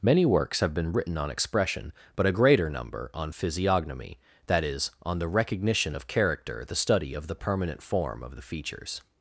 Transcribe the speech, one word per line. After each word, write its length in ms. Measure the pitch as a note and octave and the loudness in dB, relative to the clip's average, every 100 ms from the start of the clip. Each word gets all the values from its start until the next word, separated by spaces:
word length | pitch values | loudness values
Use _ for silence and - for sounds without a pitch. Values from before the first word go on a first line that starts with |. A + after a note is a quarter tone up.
Many 220 | G#2+ E3 | 6 6
works 360 | E3 F2 C#2 - | 6 4 2 0
have 120 | E2+ | 0
been 200 | D#2 E2 | 0 0
written 220 | G2 - D#2+ | 0 -2 -2
on 100 | D2 | -2
Expression, 640 | B1 - G#2+ F#2 - - - - | -4 -2 0 0 -2 -10 -14 -12
but 100 | - | 0
a 60 | F#2+ | 2
greater 400 | F#2 C3 C3+ D#2+ | 4 6 6 4
number 400 | C#2 A#1 A1 B1+ | -4 -6 -8 -8
on 180 | - E2 | -6 -6
Physiognomy, 920 | - F2+ D#2 F#2+ F#2 D2+ C2 G1+ - _ _ - | -4 -4 0 2 2 0 -10 -12 -16 _ _ 0
that 160 | F2 | 0
is, 300 | D2+ C#2 - _ | 2 -4 -6 _
on 160 | - F2 | -4 -2
the 80 | E2+ | 0
recognition 720 | G2+ A2+ G2 G#2 A2 - | 0 0 -2 0 0 -2
of 120 | C#2+ - | -4 -4
character 580 | B2 F#2+ D2+ - A#1 - | 0 2 0 -6 -10 -6
the 80 | |
study 400 | - - G#2 D2 | -4 2 2 2
of 120 | D2 D#2 | -8 -8
the 80 | |
permanent 460 | - - G2 F2 C#2+ | -6 -2 0 -2 -4
form 400 | - F#2+ D2 A1 | -2 -2 0 -6
of 140 | B1 | -10
the 80 | - | -14
features. 580 | - D#2+ - - - - _ _ | -8 -8 -8 -10 -12 -14 _ _